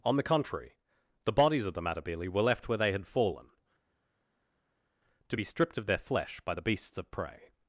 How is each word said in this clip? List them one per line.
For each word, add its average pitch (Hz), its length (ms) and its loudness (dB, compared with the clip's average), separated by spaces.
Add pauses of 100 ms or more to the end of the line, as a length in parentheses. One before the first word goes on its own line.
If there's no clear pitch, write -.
On 123 140 2
the 139 60 0
contrary, 139 540 -2 (480)
the 113 60 2
bodies 139 360 4
of 87 80 -6
the 87 60 -2
Matabili 85 460 -4
were 95 140 0
left 117 260 0
where 117 100 0
they 107 140 2
had 98 140 -4
fallen, 82 460 0 (1800)
to - 80 -2
be 107 100 -2
stripped - 340 -2
of 110 80 -6
their 98 120 2
flesh - 460 -4
by 87 100 -4
the 85 100 -4
beasts - 360 -2
of - 160 -10
prey. - 400 -8 (160)